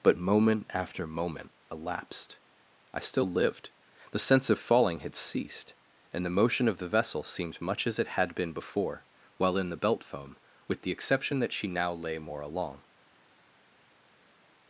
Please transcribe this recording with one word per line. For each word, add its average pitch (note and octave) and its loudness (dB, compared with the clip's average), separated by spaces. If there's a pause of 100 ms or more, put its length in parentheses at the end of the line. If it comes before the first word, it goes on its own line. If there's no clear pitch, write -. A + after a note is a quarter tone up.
But E2+ 8
moment G#2 4
after F#2 -4
moment D#2+ -6 (200)
elapsed. - -8 (540)
I - -4
still - 0
lived. - 0 (420)
The G#2 0
sense - 6
of G#2+ 6
falling G#2+ 2
had - -8
ceased; - -4 (360)
and F2+ -2
the F2 0
motion A2+ 4
of G2 0
the F#2 -4
vessel F2+ 0
seemed - -4
much F2+ -2
as A2+ 0
it A2 0
had F2+ 0
been F2 -2
before, D#2+ -4 (320)
while F#2 2
in F#2 0
the E2+ -6
belt G#2+ 0
foam, C#2+ -12 (300)
with F#2 -2
the F#2 -2
exception C3+ 0
that A#2+ -2
she - -4
now F2 0
lay E2 -4
more D2+ -8
along. D2 -6 (1900)